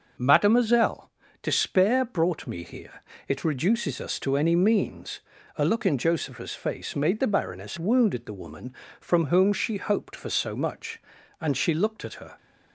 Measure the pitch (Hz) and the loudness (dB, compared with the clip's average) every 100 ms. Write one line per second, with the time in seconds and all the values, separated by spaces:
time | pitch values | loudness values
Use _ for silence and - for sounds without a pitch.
0 | _ - 127 160 208 233 220 233 - - | _ -2 4 6 6 4 4 4 4 0
1 | - _ _ _ - - - 190 196 254 | -16 _ _ _ -4 -2 2 4 4 4
2 | 254 - 170 165 - 90 85 - - - | 0 2 2 2 -4 -6 -6 -10 -12 -18
3 | _ - - 139 165 135 165 226 160 - | _ -20 -4 0 0 0 2 2 -2 -4
4 | - - 139 139 160 170 196 226 135 87 | -6 -4 0 2 4 4 4 2 0 -6
5 | 87 - _ - - - 151 226 175 139 | -14 -14 _ -20 -14 -2 0 2 0 2
6 | 160 165 - 123 92 - 160 - - 143 | 0 0 -4 -10 -10 -4 -4 -4 -6 -2
7 | 151 214 240 190 95 92 104 - 170 254 | 0 0 0 0 -2 -8 -10 -4 0 4
8 | 226 127 - 98 90 - 120 - - - | 2 0 -6 -8 -8 -8 -10 -12 -20 -20
9 | - 170 147 175 196 202 - 208 - 208 | 0 0 2 2 2 0 -2 -4 -2 -2
10 | - - 107 - 113 110 151 - - - | -2 -10 -6 -4 -4 -2 -4 -4 -14 -16
11 | - - - _ 160 135 - 156 214 - | -20 -20 -20 _ -4 0 0 0 -2 -2
12 | 113 - 82 - _ _ _ | -10 -10 -16 -18 _ _ _